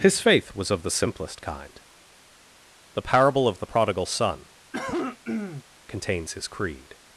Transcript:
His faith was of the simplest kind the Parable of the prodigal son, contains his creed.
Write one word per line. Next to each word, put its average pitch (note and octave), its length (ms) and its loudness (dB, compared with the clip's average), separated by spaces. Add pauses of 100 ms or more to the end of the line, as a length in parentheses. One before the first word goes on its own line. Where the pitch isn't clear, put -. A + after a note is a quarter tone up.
His F#3+ 180 6
faith - 360 4
was F#2+ 160 -2
of F#2 100 0
the F2 80 -4
simplest - 540 -2
kind C#2+ 360 -12 (1160)
the G2+ 80 -4
Parable C3 440 4
of G2+ 120 0
the - 80 -6
prodigal G2+ 400 0
son, G2 380 -2 (1400)
contains F#2 460 -6
his - 140 -10
creed. D2+ 480 -8 (220)